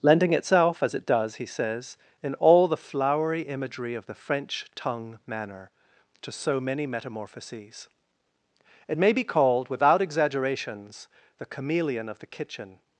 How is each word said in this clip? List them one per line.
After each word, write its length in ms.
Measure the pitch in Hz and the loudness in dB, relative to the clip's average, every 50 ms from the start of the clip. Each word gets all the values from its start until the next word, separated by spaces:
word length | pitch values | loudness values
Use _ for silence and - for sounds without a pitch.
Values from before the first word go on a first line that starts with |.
Lending 320 | - - 156 165 180 170 165 | 8 8 6 6 6 2 2
itself, 480 | 143 - - 190 180 165 170 165 - | 0 2 4 4 6 6 4 2 0
as 120 | 143 117 - | -2 -2 -2
it 120 | - - | -4 0
does, 300 | - 131 113 110 110 - | 2 2 2 2 -2 -6
he 100 | - 127 | -10 -10
says, 520 | - - - 123 110 113 120 127 - - _ _ _ _ _ - | -8 -4 -4 -2 -2 -2 -6 -8 -12 -20 _ _ _ _ _ -8
in 100 | 139 139 | -8 -4
all 320 | - - 160 170 175 185 | 4 6 8 8 8 8
the 100 | 170 160 | 4 0
flowery 640 | - - - - 139 135 139 147 151 156 160 160 165 | -4 -4 -8 -4 -2 0 0 0 0 -2 -2 -4 -6
imagery 540 | 156 139 143 131 135 123 - - 120 120 120 | -6 -6 -6 -6 -6 -8 -8 -8 -8 -6 -6
of 100 | 113 - | -8 -10
the 80 | - 110 | -12 -14
French 520 | - - - 147 143 135 - - - - - _ | -14 -4 -2 -2 -2 -2 -6 -10 -10 -10 -14 _
tongue 440 | - - 139 120 117 113 113 113 110 _ | -6 -4 -4 -4 -4 -8 -12 -14 -16 _
manner, 440 | - 113 110 107 101 98 95 95 95 _ _ _ _ _ _ _ _ _ _ | -8 -6 -6 -6 -8 -10 -14 -16 -20 _ _ _ _ _ _ _ _ _ _
"to 100 | - - | -14 -14
so 280 | - - - 156 143 131 | -12 -6 -2 -2 -2 -2
many 260 | 131 131 135 147 147 | -2 -4 -4 -4 -4
metamorphoses, 1040 | 135 123 117 110 131 110 110 104 95 - 120 - - 127 113 104 104 - - - _ _ _ _ _ _ _ _ _ _ _ _ _ _ _ _ _ _ _ _ | -6 -6 -8 -8 -8 -10 -10 -10 -12 -14 -18 -16 -14 -14 -14 -14 -16 -20 -20 -20 _ _ _ _ _ _ _ _ _ _ _ _ _ _ _ _ _ _ _ _
it 100 | - 156 | -6 -2
may 160 | 151 185 208 | 2 2 4
be 120 | 233 254 233 | 4 2 -2
called, 440 | - - 165 139 131 123 123 127 - | 0 2 4 4 4 4 2 0 -4
without 320 | 131 117 143 143 165 190 | -2 4 6 6 6 6
exaggerations, 1080 | 196 170 147 160 151 147 135 139 131 135 135 - - 127 110 104 101 104 107 - - _ _ _ _ _ _ _ | 2 -2 0 0 0 0 0 -2 -2 -2 -2 -4 -6 -10 -10 -12 -14 -16 -18 -20 -20 _ _ _ _ _ _ _
the 60 | 120 | -16
chameleon 600 | _ - - 135 143 160 170 165 147 123 113 110 | _ -10 -8 -4 -2 -2 0 0 0 -2 -4 -6
of 120 | 110 104 _ | -8 -10 _
the 60 | - | -14
kitchen. 520 | _ - - 151 _ - - 107 95 95 92 _ _ _ | _ -10 -10 -10 _ -10 -14 -14 -14 -16 _ _ _ _